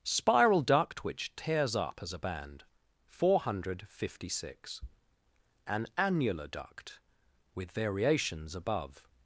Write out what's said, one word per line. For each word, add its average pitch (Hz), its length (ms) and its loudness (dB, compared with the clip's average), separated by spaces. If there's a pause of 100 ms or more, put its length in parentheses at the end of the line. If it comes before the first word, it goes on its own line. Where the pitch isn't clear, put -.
Spiral 220 600 6
duct 143 400 2
which - 320 -6
tears 151 400 0
up 87 260 -2
as 82 100 -8
a 87 60 -8
band. 71 460 -6 (440)
Four 185 340 4
hundred 95 460 -4
fifty - 520 -6
six. - 420 -12 (880)
An 107 180 0 (100)
annular 135 520 0
duct, - 520 -12 (540)
with 92 180 -8
variations 101 840 0
above. 82 520 -4 (180)